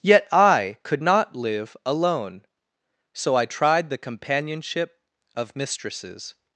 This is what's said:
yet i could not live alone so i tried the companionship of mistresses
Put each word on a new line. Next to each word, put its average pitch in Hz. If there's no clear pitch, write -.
yet 202
i 156
could 143
not 180
live 110
alone 139
so -
i 120
tried 156
the 135
companionship 151
of 120
mistresses 101